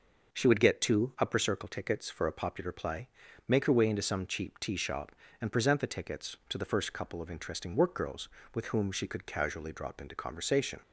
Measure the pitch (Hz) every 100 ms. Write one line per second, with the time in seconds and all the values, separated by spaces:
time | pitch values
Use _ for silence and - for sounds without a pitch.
0 | _ _ _ - 131 107 113 - - 107
1 | 123 - 117 - - 98 104 - - 104
2 | - - 80 - 90 - 87 - 82 80
3 | - _ - - - 131 - 120 110 104
4 | - 95 92 - 90 _ - 95 - 71
5 | 73 - - - 110 123 117 143 120 -
6 | - 80 - - _ 90 98 107 - -
7 | 87 85 82 82 - 85 90 87 175 -
8 | 71 67 - - - 113 - 113 101 -
9 | 101 90 - 85 76 82 78 71 69 -
10 | 69 - 60 71 - 139 - - _